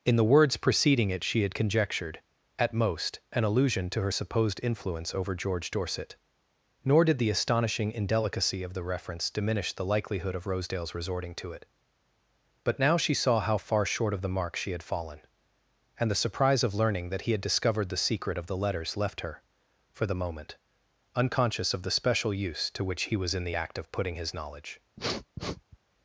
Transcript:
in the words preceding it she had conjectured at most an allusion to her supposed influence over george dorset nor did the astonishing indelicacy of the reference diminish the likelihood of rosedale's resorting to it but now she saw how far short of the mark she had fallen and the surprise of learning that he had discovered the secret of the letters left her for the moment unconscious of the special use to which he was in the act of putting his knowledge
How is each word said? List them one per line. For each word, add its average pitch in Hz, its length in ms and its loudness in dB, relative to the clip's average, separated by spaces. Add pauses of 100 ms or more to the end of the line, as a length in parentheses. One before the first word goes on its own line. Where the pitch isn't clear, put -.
in 120 120 6
the 113 80 6
words 139 340 8
preceding 120 540 4
it 92 120 -2
she 113 200 2
had 98 120 0
conjectured 101 680 0 (360)
at 120 160 2
most - 460 0 (140)
an 117 100 2
allusion 107 480 2
to 110 100 0
her 98 120 0
supposed 107 520 0
influence 92 520 -4
over 95 200 -2
george 90 360 -4
dorset - 460 -6 (680)
nor 143 180 6
did 156 140 4
the 117 140 2
astonishing 113 640 0
indelicacy 107 680 0
of 92 120 -8
the 92 80 -4
reference 87 480 -6
diminish 104 420 0
the 92 140 -6
likelihood 95 480 -2
of 90 100 -6
rosedale's 92 480 -4
resorting 90 440 -6
to 87 140 -10
it 80 140 -14 (960)
but - 160 0
now 151 200 4
she 147 160 0
saw 117 260 2
how 107 160 2
far 104 300 0
short 107 260 0
of 95 80 -4
the 95 80 -4
mark 92 260 -2
she - 180 -4
had 82 100 -6
fallen 80 400 -6 (760)
and 113 120 2
the 98 120 0
surprise 135 400 2
of 104 120 0
learning 101 340 0
that 95 140 -4
he 117 80 -2
had 104 100 2
discovered 104 480 0
the 92 80 -4
secret 98 400 -2
of 85 80 -6
the 92 120 -4
letters 92 400 -2
left 101 240 -2
her 78 200 -10 (520)
for - 120 -2
the 95 100 -2
moment 85 440 -6 (560)
unconscious 123 580 2
of 95 80 -4
the 92 100 -6
special 113 440 0
use 98 340 -4
to - 160 -4
which 92 200 -2
he 110 120 0
was 92 160 -2
in 90 120 -2
the 85 120 -4
act 82 240 -4
of - 140 -8
putting 92 240 -2
his 82 180 -6
knowledge 73 460 -10 (1200)